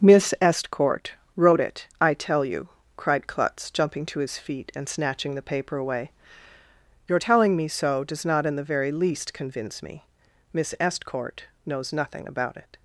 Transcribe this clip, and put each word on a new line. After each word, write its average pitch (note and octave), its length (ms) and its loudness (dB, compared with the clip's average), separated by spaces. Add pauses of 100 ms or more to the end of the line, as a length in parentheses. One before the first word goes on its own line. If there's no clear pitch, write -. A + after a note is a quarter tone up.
"Miss G3 380 10
Estcourt - 720 0 (240)
wrote E3+ 240 6
it, - 260 -6 (160)
I D#3+ 140 4
tell D3+ 280 0
you!" A#2+ 260 -4 (280)
cried C#3+ 300 -2
Klutz, - 420 -4
jumping D3+ 380 -2
to - 120 -8
his C#3 200 -6
feet - 360 -10
and C#3 140 -8
snatching C#3 460 -4
the C#3 80 -8
paper C#3+ 340 -6
away. C3 320 -4 (1000)
"Your F3 120 2
telling A3 400 4
me D#3+ 120 0
so C#3 360 -2
does D3+ 200 -10
not D#3 220 2
in D3 80 0
the C#3+ 80 -4
very C#3+ 300 -2
least E3 420 -4
convince B2+ 500 -8
me. - 220 -14 (480)
Miss D#3+ 260 -2
Estcourt - 680 -6 (200)
knows C3+ 300 -6
nothing - 340 -6
about B2+ 300 -6
it." - 80 -20 (180)